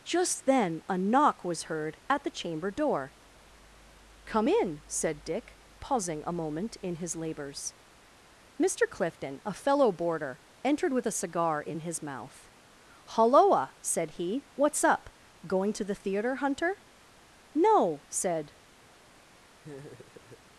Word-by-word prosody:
Just 350 +1 +1
then 220 -13 +3
a 195 - 0
knock 240 +11 +4
was 175 -3 -3
heard 155 -1 -6
at 275 +2 +2
the 340 - -4
chamber 175 - -5
door. 295 +9 -1 1.1
"Come 220 +4 +1
in!" 205 - +2
said 155 -2 -2
Dick, 185 +9 -7 0.2
pausing 175 - -2
a 170 - -3
moment 165 +6 -5
in 180 -2 -5
his 170 -1 -5
labors. 155 -3 -7 0.8
Mister 385 +9 +3
Clifton, 165 - -6
a 210 -2 -5
fellow 280 +1 +4
boarder, 160 -6 -4 0.2
entered 295 +4 +2
with 245 -1 0
a 225 - 0
cigar 170 -5 0
in 155 +2 -8
his 165 0 -5
mouth. 140 -5 -12 0.6
"Holloa," 300 - +6
said 160 -1 0
he, 185 - -4
"what's 295 +4 +3
up? 315 - +4 0.4
Going 195 +2 0
to 220 - -4
the 205 -1 -4
theatre, 210 +7 -2
Hunter?" 290 +7 -1 0.7
"No," 330 - +5
said 160 -6 -2
195 Hz, 130 wpm, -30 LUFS, -, 1.1 s, Holloa